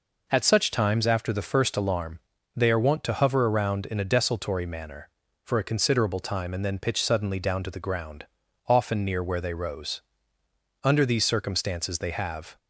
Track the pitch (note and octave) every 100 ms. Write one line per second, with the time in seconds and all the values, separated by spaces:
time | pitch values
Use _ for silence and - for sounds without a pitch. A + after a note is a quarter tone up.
0 | _ _ _ C3 - G#3+ - - G#2 A2+
1 | A2 A2+ - G2+ - C3+ B2+ - G2 F2
2 | E2 E2 _ _ _ - A#2 A2+ B2 D3+
3 | - G#2+ C#3 C3 A#2 G#2+ G2+ G2+ G2 G#2+
4 | G2 B2 - A2+ - F#2 F2 E2 D#2 D2
5 | - _ _ _ - A#2 - A2 - B2
6 | G#2+ F#2 - G2 F2+ F#2 G2+ G2 - -
7 | - A2+ G2+ F#2+ F#2+ F#2 F#2+ F2+ F#2+ F#2
8 | D#2 D2+ - _ _ _ - B2 - G#2+
9 | G2 F#2 F2+ F2+ F2 E2+ F2 D2 D2 -
10 | _ _ _ _ _ _ _ _ C3+ D3
11 | C3 A#2 - A2 G#2 F#2+ G2+ F2 - F2
12 | F2 E2 F#2 D#2+ D#2 -